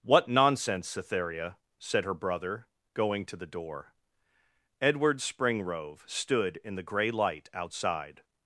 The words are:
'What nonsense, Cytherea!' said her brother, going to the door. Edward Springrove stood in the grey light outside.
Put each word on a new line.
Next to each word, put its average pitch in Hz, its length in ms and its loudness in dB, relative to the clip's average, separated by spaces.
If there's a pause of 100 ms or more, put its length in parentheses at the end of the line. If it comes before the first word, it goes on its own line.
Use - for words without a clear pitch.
'What 147 240 6
nonsense, 123 600 4
Cytherea!' 87 680 -4 (200)
said - 280 0
her 95 80 -2
brother, 90 540 -4 (260)
going 104 340 0
to - 80 -12
the 87 100 -10
door. 80 480 -10 (880)
Edward 143 380 4
Springrove 90 880 -2
stood 101 540 0
in 104 120 -10
the 92 80 -6
grey 107 280 0
light 98 420 0
outside. 87 720 -4 (220)